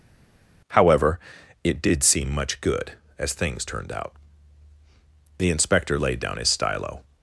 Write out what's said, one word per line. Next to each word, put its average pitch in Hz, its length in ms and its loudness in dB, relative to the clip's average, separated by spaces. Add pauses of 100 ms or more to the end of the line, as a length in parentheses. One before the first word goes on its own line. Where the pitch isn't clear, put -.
(680)
However, 80 500 4 (440)
it 80 180 -2
did 85 220 2
seem 69 300 0
much 71 280 -4
good, - 320 -2 (240)
as - 160 -6
things 65 320 -6
turned - 280 -10
out." 50 220 -10 (1200)
The 90 120 2
inspector 78 480 0
laid 65 240 -2
down 50 180 -6
his 58 100 -2
stylo. 50 560 -4 (180)